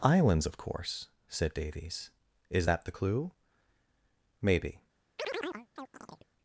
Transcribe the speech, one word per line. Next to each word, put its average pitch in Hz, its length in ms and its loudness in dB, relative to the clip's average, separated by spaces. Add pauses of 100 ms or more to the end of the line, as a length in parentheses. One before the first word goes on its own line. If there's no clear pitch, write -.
"Islands, 127 440 6
of 76 100 -6
course," - 520 -10 (200)
said 80 240 -2
Davies. 78 560 -8 (400)
"Is 90 160 2
that 85 220 2
the - 80 -8
clue?" 120 420 -2 (1080)
"Maybe." 85 400 0 (1600)